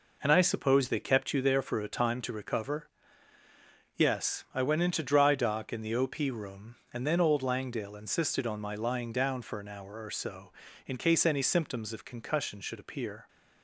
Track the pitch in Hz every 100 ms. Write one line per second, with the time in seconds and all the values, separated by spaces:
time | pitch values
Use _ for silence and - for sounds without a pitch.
0 | _ _ 143 165 180 - 139 139 127 110
1 | - 135 - 139 131 135 131 117 107 -
2 | 120 120 120 110 - 117 113 147 - _
3 | _ _ _ _ _ - - _ _ -
4 | 147 101 - - - 131 131 156 175 170
5 | 127 143 143 143 117 107 107 113 110 117
6 | 131 - 143 117 101 98 110 120 _ 123
7 | 135 170 165 143 127 127 131 113 101 104
8 | 107 - 160 - 117 107 104 104 117 127
9 | 117 120 135 127 - 107 101 101 98 107
10 | 107 - 113 95 98 - - - - 131
11 | 170 165 170 143 131 170 156 120 107 110
12 | - 120 - 151 - 104 - 107 - 143
13 | 113 107 - _ _ _